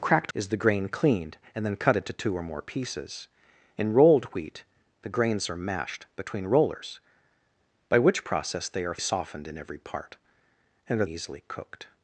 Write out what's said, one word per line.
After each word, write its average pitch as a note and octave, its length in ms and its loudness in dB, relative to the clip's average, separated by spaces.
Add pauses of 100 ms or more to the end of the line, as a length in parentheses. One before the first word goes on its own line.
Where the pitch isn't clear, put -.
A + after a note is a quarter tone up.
Cracked - 320 4
is G2+ 140 -4
the G#2+ 100 0
grain G2+ 300 2
cleaned F#2+ 500 2 (160)
and A2 120 -4
then G2+ 100 -2
cut A2 220 4
into - 160 -4
two G2 220 -2
or F2 60 -6
more D#2+ 200 -8
pieces; - 640 -10 (500)
in G#2+ 160 0
rolled C#3 400 8
wheat D#2+ 300 -8 (380)
the G#2 80 -10
grains A2+ 400 0
are E2+ 60 -6
mashed F2+ 500 -6 (100)
between F#2+ 300 -8
rollers, A#2+ 540 0 (920)
by A#2 100 6
which E3+ 240 2
process - 460 -6
they F#2 160 -4
are E2+ 120 -4
softened D#2 500 -4
in D#2 100 -10
every D2+ 200 -12
part, - 400 -12 (720)
and A#2 100 0
are G#2 60 2
easily D#2+ 440 -8
cooked. - 400 -14 (160)